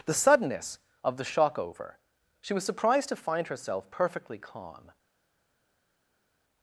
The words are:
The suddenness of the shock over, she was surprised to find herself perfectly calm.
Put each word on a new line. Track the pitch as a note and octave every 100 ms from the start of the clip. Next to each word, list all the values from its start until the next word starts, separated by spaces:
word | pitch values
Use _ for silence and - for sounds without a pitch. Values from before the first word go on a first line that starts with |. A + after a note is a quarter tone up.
The | -
suddenness | D#3 - C#4+ E3 F#2 - - _ _
of | C3 B2+
the |
shock | B2+ - D3+ D3
over, | F2 - - - _ _ _ _
she | -
was | G3
surprised | F#3 F#3+ A3 C#4 C4+
to |
find | - - E3 E3
herself | C3 - G2 -
perfectly | - F3 - - G#2+
calm. | - A#2 F2+ C#2 - _ _ _ _ _ _ _ _ _ _ _ _ _ _ _ _ _